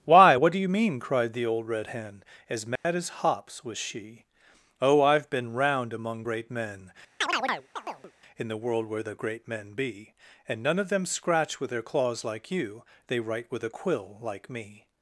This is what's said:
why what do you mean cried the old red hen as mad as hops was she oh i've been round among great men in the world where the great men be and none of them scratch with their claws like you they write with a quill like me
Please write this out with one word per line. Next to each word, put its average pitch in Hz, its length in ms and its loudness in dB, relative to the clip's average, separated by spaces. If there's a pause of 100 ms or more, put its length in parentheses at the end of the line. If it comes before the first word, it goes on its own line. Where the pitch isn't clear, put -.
why 165 320 12
what 156 200 4
do 190 40 -2
you 190 120 0
mean 196 280 2
cried 117 360 0
the 123 100 -2
old 113 240 -2
red 110 200 -4
hen 104 360 -12 (240)
as 110 180 -6
mad 143 300 -4
as - 240 -8
hops 127 460 -2
was 110 100 -8
she 110 480 -12 (560)
oh 143 220 6
i've 147 260 4
been 123 240 -4
round 127 400 0
among 113 320 -8
great 113 300 -6
men 104 400 -8 (1500)
in 117 120 -6
the 110 100 -4
world 113 280 0
where 107 160 -4
the 107 120 -8
great 113 320 -6
men 104 280 -10
be 110 380 -6 (360)
and 113 120 -4
none 151 160 0
of 196 120 -2
them 190 160 0
scratch 165 560 -2
with 127 80 -4
their 117 140 -4
claws 123 420 -2
like 110 260 -8
you 120 320 -6 (240)
they 123 140 -2
write 113 280 -4
with 120 140 -6
a 151 60 -4
quill 104 540 -4
like 104 280 -10
me 104 380 -14 (140)